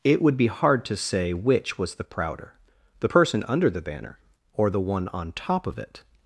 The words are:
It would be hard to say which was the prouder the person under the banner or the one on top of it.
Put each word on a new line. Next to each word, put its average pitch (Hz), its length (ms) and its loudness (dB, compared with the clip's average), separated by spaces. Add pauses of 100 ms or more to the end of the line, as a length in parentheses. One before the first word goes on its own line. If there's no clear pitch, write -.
It 143 180 4
would 147 160 4
be 127 100 4
hard 131 380 2
to 104 120 -4
say 90 360 -2
which 110 440 0
was 92 180 -6
the - 80 -10
prouder - 520 -8 (480)
the 117 80 -2
person 156 400 4
under 147 220 2
the 85 120 -2
banner 73 380 -12 (340)
or 104 180 2
the 98 100 0
one 92 280 -2
on 85 240 -8
top - 340 -4
of 92 100 -6
it. - 260 -14 (220)